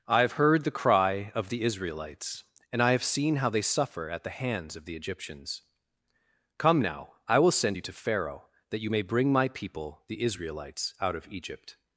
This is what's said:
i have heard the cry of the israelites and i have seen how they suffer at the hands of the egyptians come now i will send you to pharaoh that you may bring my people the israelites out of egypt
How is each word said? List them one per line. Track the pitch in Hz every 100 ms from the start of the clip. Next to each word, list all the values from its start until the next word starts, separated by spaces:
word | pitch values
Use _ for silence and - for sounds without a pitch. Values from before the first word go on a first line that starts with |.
| -
i | 113
have | 120
heard | - 151 160
the | 151
cry | - 131 101 95 98 104
of | 117 98
the | 120
israelites | 113 98 90 78 78 73 - - _ _ _
and | 123
i | 123
have | 127
seen | - - 147 147
how | 127
they | 107
suffer | - - 135 - 80
at | 85
the | -
hands | - 127 104 78
of | 82
the | 78
egyptians | 80 78 92 - 71 69 - _ _ _ _ _ _ _ _ _ _
come | 156 165
now | 95 73 - _ -
i | 120
will | 175
send | - 110
you | 95
to | -
pharaoh | - - 104 78 71 _ _ _
that | 110
you | 110
may | 110
bring | 92 117 139
my | 135 131
people | - 98 80 76 76 _
the | 87
israelites | 117 90 82 76 71 - - -
out | 95
of | 82 -
egypt | 101 - 69 - - _